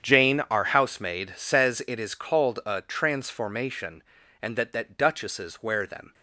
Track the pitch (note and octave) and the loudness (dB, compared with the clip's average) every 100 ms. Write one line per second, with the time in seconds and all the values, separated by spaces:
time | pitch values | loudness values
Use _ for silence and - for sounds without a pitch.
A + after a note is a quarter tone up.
0 | - C#3 C3 C#3+ - G#2+ G2+ C#3 C3 - | 6 6 6 2 2 0 4 4 2 -2
1 | G2 F2 F#2 - - C#3 B2+ A#2 C3 A#2 | -6 -6 -8 -10 2 4 4 2 -8 -6
2 | G#2 - - D#3+ C3 A2 G#2+ G2 - - | -8 -8 -2 2 2 0 -6 -6 -6 -2
3 | D#3 C#3+ B2+ - G#2+ A2 C3 - F2+ D#2+ | 0 -2 -6 -6 -6 -4 -6 -6 -10 -12
4 | _ _ _ _ G#2+ A#2 A#2 A#2 G#2+ G2 | _ _ _ _ -6 -4 -2 -4 -8 0
5 | D3+ D#3 G#2 - F2 - A2 G#2+ F#2+ - | 0 0 -10 -8 -10 -8 -2 -2 -2 -8
6 | - _ | -16 _